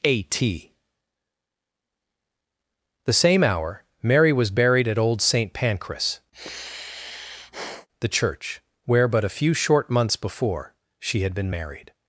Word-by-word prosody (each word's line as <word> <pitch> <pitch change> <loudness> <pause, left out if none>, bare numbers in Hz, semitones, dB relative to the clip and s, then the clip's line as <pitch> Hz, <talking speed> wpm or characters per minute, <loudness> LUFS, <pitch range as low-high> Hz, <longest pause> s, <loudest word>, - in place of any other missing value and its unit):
A.t 110 - -1 2.4
the - - 0
same 180 +2 +6
hour 80 -3 -2 0.2
Mary 150 +7 +5
was 120 -6 0
buried 125 +3 +3
at 110 0 -2
old 115 -1 0
Saint 115 -2 +3
Pancras, 110 -7 -3 1.8
the - - -3
church - - -3 0.3
where 120 0 +4
but 115 -3 0
a 100 - -5
few 155 +2 +1
short 150 -4 +1
months 120 -3 +1
before - - -6 0.3
she - - -3
had 95 -1 -3
been 95 -2 -5
married. 80 -6 -10
115 Hz, 120 wpm, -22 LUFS, 100-125 Hz, 2.4 s, same